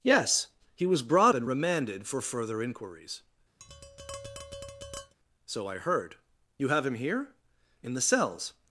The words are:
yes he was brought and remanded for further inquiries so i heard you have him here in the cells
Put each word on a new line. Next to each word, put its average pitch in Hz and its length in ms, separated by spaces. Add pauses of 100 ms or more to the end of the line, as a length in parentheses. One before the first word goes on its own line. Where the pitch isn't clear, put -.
yes 254 440 (260)
he 175 140
was 170 160
brought 185 320
and 120 160
remanded 131 580
for 135 160
further 113 400
inquiries 98 640 (2250)
so 110 200
i 95 120
heard 107 400 (400)
you 139 100
have 147 180
him 131 100
here 190 400 (460)
in 123 120
the 127 80
cells 131 520 (180)